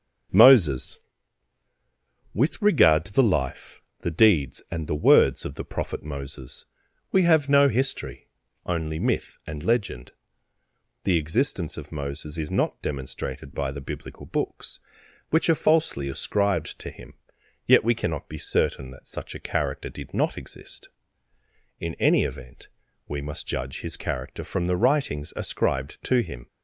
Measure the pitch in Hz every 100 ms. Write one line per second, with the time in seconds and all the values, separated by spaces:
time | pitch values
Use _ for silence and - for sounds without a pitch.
0 | _ _ _ 95 123 127 82 65 - -
1 | _ _ _ _ _ _ _ _ _ _
2 | _ _ _ 101 131 - 208 147 85 78
3 | - - 120 78 65 - - - _ _
4 | 87 78 110 82 67 - _ 82 78 76
5 | 110 143 71 65 76 69 69 - 71 71
6 | 78 71 69 - 64 - - _ _ _
7 | _ 185 175 160 139 143 143 104 135 -
8 | 67 - _ _ _ _ - 85 80 78
9 | 117 85 - - - 76 85 120 95 64
10 | 60 _ _ _ _ _ _ _ _ _
11 | - 85 76 98 143 - 80 - 73 76
12 | 69 69 76 80 76 95 156 _ 80 69
13 | 65 - 71 65 71 69 69 69 67 73
14 | - - 73 151 - _ - - _ _
15 | - _ _ 160 - 160 - 160 - -
16 | 69 65 - 104 101 90 73 - 78 -
17 | 58 - _ _ _ _ - 123 113 117
18 | 87 76 _ 78 - 87 76 - 65 65
19 | - - - - - 90 71 67 69 73
20 | 69 - 156 - 65 - - - - _
21 | _ _ _ _ _ _ _ _ 85 -
22 | 127 165 73 67 62 62 - _ _ _
23 | _ 73 71 73 - 71 65 - 82 -
24 | - 65 65 - 80 95 87 90 120 147
25 | - 76 76 - 90 - 98 67 69 -
26 | - 127 87 62 - _